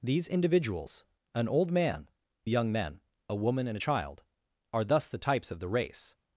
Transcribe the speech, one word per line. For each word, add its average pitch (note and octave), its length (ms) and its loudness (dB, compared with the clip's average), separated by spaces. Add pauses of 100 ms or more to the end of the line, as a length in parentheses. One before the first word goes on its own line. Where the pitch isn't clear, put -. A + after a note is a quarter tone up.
These C#3+ 240 0
individuals, D#3+ 760 0 (320)
an A#2 120 0
old E3 240 2
man, D3 380 0 (340)
young A2+ 280 2
men, E2 280 -2 (300)
a G#2 60 -2
woman B2 320 0
and G#2+ 160 -4
child, D#2+ 400 -2 (480)
are A2 140 0
thus D3 220 4
the - 100 -8
types - 340 -2
of E2+ 100 -8
the F2+ 80 -4
race. - 460 -4 (220)